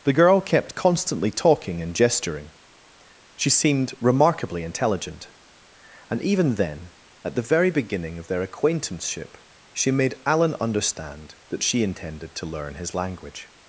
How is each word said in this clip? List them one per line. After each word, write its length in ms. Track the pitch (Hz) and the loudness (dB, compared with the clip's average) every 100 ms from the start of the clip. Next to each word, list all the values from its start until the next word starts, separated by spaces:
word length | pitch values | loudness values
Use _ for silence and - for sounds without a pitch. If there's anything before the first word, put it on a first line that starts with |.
The 100 | - | 2
girl 280 | 127 170 190 | 6 6 6
kept 320 | 185 160 - | 4 0 0
constantly 560 | - 180 170 - 147 104 | 0 2 2 -2 -2 -2
talking 500 | - 175 - - 85 | 2 4 4 0 -6
and 160 | 82 | -4
gesturing. 560 | 87 120 - - 76 76 - - - - - - - - | 2 4 4 -4 -8 -12 -20 -20 -20 -20 -20 -20 -20 -20
She 160 | - 143 | -4 0
seemed 420 | - 156 139 127 - | 2 2 2 -2 0
remarkably 640 | 120 131 156 - 101 87 | 2 4 4 2 -6 -6
intelligent; 680 | 82 - 120 92 - 80 - - - - - - - - - | -6 -2 0 -2 -4 -12 -18 -20 -20 -20 -20 -20 -20 -20 -8
and 100 | 113 | -4
even 340 | 185 196 160 104 | 0 2 2 2
then, 380 | 85 76 87 - - - | -2 -4 -16 -20 -20 -8
at 140 | 90 - | -4 -4
the 60 | |
very 280 | 117 160 185 | 2 4 4
beginning 480 | 160 107 95 82 85 | 0 -2 -4 -4 -8
of 100 | 82 | -4
their 140 | 90 | -2
acquaintanceship, 960 | 95 - 151 165 - 85 - - 73 - - - - | -2 0 0 0 -4 -8 -8 -8 -12 -16 -20 -20 -14
she 180 | - 135 | -2 0
made 240 | 135 131 - 139 | 2 0 0 0
Alan 280 | 160 165 - | 2 2 0
understand 800 | 117 104 - - 76 73 78 - - | -2 0 -2 -6 -12 -14 -16 -20 -10
that 140 | - | -4
she 200 | - 123 | -2 0
intended 500 | 104 90 82 78 80 - | 0 -2 -8 -10 -12 -10
to 100 | 82 | -8
learn 300 | 78 73 71 | -6 -8 -8
his 180 | 87 | -6
language. 560 | 92 92 90 73 - - - | -4 -4 -6 -14 -16 -20 -20